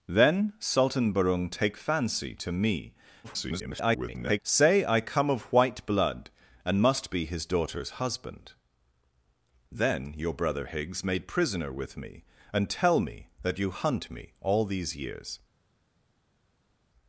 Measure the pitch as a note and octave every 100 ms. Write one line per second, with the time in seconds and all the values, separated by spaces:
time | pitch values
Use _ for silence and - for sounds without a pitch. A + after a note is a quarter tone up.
0 | - F#2 B2+ F#3 G#3 - - C3+ C3 C3
1 | A2+ F#2+ F#2 F2+ F2+ - G#2+ - - D#3
2 | A#2 - C2+ G#1+ F#2+ F2 A2 E2+ A1 _
3 | - - - - B1+ - B1 - A2+ A#2
4 | A#1+ B1 A#1 G#2 - - D3+ G3 - A2+
5 | A2 D3 C#3+ C3 - B2 B2+ - - G2+
6 | E2 B1+ - _ - - F2+ G2 A#2+ C3+
7 | - F#2 D#2 E2+ - F2+ D#2 D2+ C#2 -
8 | B2+ A2 - G#2 - - _ _ _ _
9 | _ _ _ _ _ _ _ - B2 D#2+
10 | C#2 D2+ E2 C#2+ E2 C#2+ C2 D#2 D2+ F2+
11 | F#2+ F#2 - - D#3+ F#2+ C#2+ C2+ C2 -
12 | A#1 G1+ _ _ - G#2 G2+ - F3 D#3+
13 | D2+ A1 - _ F#2 F#2 G2 - D#3 A2+
14 | - A#1 - _ F#2 G#2 G#2 F#2+ D#2+ D2
15 | B1+ G1+ G1+ - _ _ _ _ _ _
16 | _ _ _ _ _ _ _ _ _ _